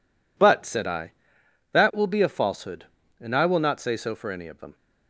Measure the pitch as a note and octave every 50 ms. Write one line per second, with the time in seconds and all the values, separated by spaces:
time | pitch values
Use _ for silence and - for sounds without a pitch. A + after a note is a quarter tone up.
0 | _ _ _ _ _ _ _ _ F#3+ G#3 - - - - - A2+ F#2 F2+ F2 E2
1 | D#2+ - _ _ _ _ _ _ _ _ _ _ _ _ - D#3+ G3+ G#3+ G#3+ G#3
2 | G#3 F#3+ F#3+ G#3 F#3+ D#3 - - A#2+ G2+ F#2+ - - G2+ F2 E2 - _ _ _
3 | _ _ _ _ B2 A2 A#2+ C3+ D#3+ F3 F3+ E3+ D#3 D3 C3+ - - B2 A#2 G#2+
4 | - A2+ A2 - - G#2+ F#2+ F2 E2+ E2 D2+ _ - D2+ D2+ _ _ _ _ _
5 | _